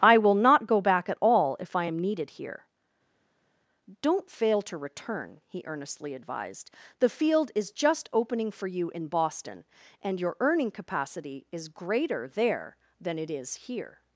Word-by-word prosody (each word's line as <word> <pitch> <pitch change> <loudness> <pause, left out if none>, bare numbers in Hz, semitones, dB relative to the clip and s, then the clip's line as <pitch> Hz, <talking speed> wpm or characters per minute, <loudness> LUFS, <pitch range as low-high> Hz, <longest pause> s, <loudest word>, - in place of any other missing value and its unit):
"I 225 +3 +11
will 205 -2 +6
not 250 +3 +7
go 220 -3 +4
back 185 -3 +3
at - - -2
all 215 - +5
if 180 0 -11
I 175 -1 +2
am 165 -1 -3
needed 200 +4 -3
here." - - -12 1.3
"Don't 365 +5 +1
fail 220 -3 +2
to 195 -3 -9
return," 150 +5 -9
he 180 - -10
earnestly 150 -1 -8
advised. 130 - -9 0.3
"The 250 - +6
field 310 0 +2
is 210 -1 -1
just 300 +6 +2
opening 225 -1 0
for 195 -1 -7
you 180 -2 -3
in 165 -2 -8
Boston, 155 - -3 0.4
and 190 -2 -3
your 175 -1 -2
earning 280 -2 +2
capacity 140 -7 -7
is 165 -2 -9
greater 205 - -3
there 220 - -1 0.2
than 170 -3 -5
it 160 0 -5
is 135 -5 -6
here. 485 - -9
195 Hz, 165 wpm, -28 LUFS, 165-230 Hz, 1.3 s, I